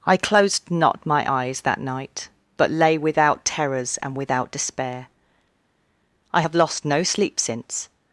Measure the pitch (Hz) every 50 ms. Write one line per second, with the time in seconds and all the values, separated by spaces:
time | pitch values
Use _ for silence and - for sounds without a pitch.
0 | _ - 185 185 - - 214 208 202 202 - - _ - 175 165 160 127 - -
1 | - 156 147 147 - - 135 131 127 127 131 - - 135 107 - - 135 131 131
2 | 135 - _ - - - _ _ _ _ _ - 151 - 156 160 165 160 160 156
3 | 147 156 151 156 151 147 - - _ - - - 151 139 135 131 127 - - -
4 | - 139 135 135 139 - 131 127 127 - - 151 - - _ - 131 127 123 127
5 | 127 _ _ _ _ _ _ _ _ _ _ _ _ _ _ _ _ _ _ _
6 | _ _ _ _ _ _ - 175 156 160 160 170 165 156 - - - 147 143 151
7 | 180 - - - 202 - _ - - - 113 117 - - - - - - _ _
8 | _ _